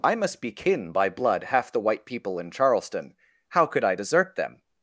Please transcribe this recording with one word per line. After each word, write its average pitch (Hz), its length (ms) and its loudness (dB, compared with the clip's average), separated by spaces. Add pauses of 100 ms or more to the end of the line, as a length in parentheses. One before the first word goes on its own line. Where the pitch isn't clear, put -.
I 175 120 2
must 208 260 -4
be 117 100 -6
kin 123 400 -2
by 95 180 2
blood 92 360 0
half 127 260 0
the 120 80 -2
white 107 260 0
people 104 340 -6
in 87 120 -10
Charleston. 104 640 0 (340)
How 170 160 4
could 143 180 -2
I 95 120 2
desert 151 420 0
them?" 65 260 -6 (220)